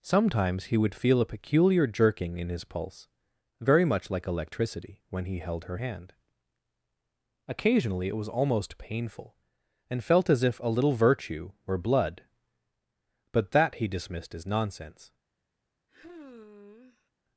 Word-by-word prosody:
Sometimes 100 - +2
he 115 - 0
would 110 -2 +1
feel 125 0 +4
a - - +3
peculiar 160 - +3
jerking 105 -7 +1
in 85 0 -6
his 85 -1 -6
pulse, - - -10 0.5
very 155 +6 +6
much 145 - -1
like 95 -2 -4
electricity, 95 +5 -5
when 95 0 -5
he 95 -1 -6
held 85 -1 -7
her 90 - -7
hand. 100 -6 -8 1.4
Occasionally 110 - +1
it 100 - -4
was 110 0 -5
almost 120 -3 -1
painful, 115 0 -9 0.5
and 125 -1 -4
felt 180 +2 +4
as 135 -5 +5
if 125 -3 +1
a 120 - -2
little 125 +6 +3
virtue 110 - +2
were 95 -1 -2
blood. 90 - 0 1.1
But 110 -4 0
that 155 +3 +4
he 110 -3 -2
dismissed 90 -3 -8
as 85 0 -11
nonsense. 105 0 -5
110 Hz, 135 wpm, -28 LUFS, 90-130 Hz, 1.4 s, very